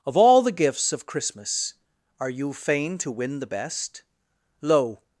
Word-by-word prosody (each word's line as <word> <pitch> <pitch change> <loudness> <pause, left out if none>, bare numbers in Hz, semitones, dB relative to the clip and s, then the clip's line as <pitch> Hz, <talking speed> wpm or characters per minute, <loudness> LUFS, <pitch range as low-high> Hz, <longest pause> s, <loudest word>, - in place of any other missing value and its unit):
Of 135 +4 -5
all 250 +5 +10
the 250 -1 0
gifts 155 - +1
of - - -7
Christmas, 105 0 -3 0.4
are 130 - -4
you 140 +2 -5
fain 150 +5 -2
to 150 -5 -3
win 125 +4 -6
the 135 - -7
best? - - -6 0.6
Lo! 140 -9 +1
140 Hz, 160 wpm, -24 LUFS, 130-160 Hz, 0.6 s, all